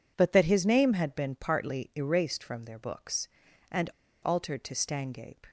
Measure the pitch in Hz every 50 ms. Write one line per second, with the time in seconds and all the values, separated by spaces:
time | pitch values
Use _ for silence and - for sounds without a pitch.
0 | _ _ _ - 180 - - 196 170 156 208 196 170 208 226 262 277 262 220 180
1 | 165 139 - - 143 135 135 _ - - 160 - - 127 131 131 - - _ 151
2 | 139 143 165 180 175 139 - - - - 120 117 113 113 113 113 - 123 - -
3 | _ - - - - _ _ _ _ - _ _ _ _ - 185 170 - - _
4 | _ _ _ _ _ - 175 175 - - 143 123 - - 135 - - - 151 143
5 | 135 131 123 - 113 - - _ - -